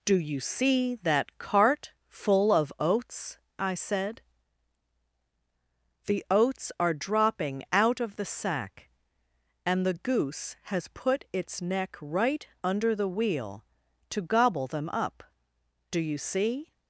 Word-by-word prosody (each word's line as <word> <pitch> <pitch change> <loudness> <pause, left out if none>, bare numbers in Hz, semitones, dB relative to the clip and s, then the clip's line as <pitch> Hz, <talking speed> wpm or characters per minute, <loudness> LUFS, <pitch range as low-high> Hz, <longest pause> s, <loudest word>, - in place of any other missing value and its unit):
'Do 200 - +5
you 150 -6 -1
see 255 - +2
that 155 - 0
cart 220 +9 +4
full 205 0 +3
of 150 -6 +4
oats?' 215 +11 -1 0.2
I 190 -1 -1
said. 200 +3 -3 1.8
'The 205 -1 0
oats 230 +7 +3
are 175 -1 +2
dropping 175 -5 0
out 225 +6 +5
of 225 -4 -3
the 205 - -4
sack, 145 - -5 0.8
and 185 +1 +2
the 185 0 +2
goose 175 - -2
has 185 -5 -3
put 260 +2 -1
its 185 0 -4
neck 190 +1 -3
right 215 - 0 0.2
under 205 +5 +1
the 205 -2 -1
wheel 150 - -2 0.5
to - - -2
gobble 215 - +3
them 155 +3 -5
up, - - -3 0.7
do 170 - +1
you 150 -2 -3
see? 230 - -2
195 Hz, 130 wpm, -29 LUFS, 165-225 Hz, 1.8 s, Do